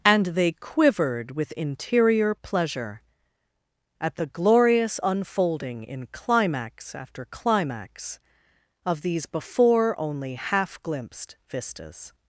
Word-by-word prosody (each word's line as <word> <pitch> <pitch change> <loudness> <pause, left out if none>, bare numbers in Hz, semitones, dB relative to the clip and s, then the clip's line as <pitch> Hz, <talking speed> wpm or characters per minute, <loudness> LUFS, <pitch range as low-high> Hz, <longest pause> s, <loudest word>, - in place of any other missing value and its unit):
And 210 -2 +7
they 175 -1 +2
quivered 155 - +1
with 155 +2 -4
interior 215 - +2
pleasure 135 - -4 1.0
at 160 - -3
the 165 - -3
glorious 225 - +4
unfolding 170 - -2
in 125 +1 -11
climax 165 - -1
after 130 -1 -12
climax 145 - -3 0.6
of 170 -4 -3
these 165 -5 -3
before 225 +6 +3
only 140 -4 -5
half 195 +8 -2
glimpsed 140 -9 -8
vistas. 80 -1 -9
165 Hz, 105 wpm, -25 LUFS, 130-210 Hz, 1.0 s, And